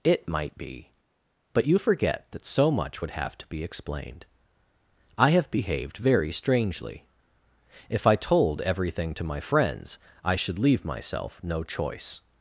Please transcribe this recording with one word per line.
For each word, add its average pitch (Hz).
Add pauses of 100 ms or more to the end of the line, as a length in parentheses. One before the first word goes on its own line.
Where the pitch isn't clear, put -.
"It -
might 76
be. - (600)
But 123
you 165
forget 139
that -
so 151
much 85
would 80
have 71
to -
be 78
explained. 71 (920)
I 131
have 170
behaved 78
very 101
strangely. 107 (840)
If 113
I 107
told 113
everything 87
to -
my 73
friends 73 (260)
I 92
should 90
leave 131
myself -
no 82
choice." - (200)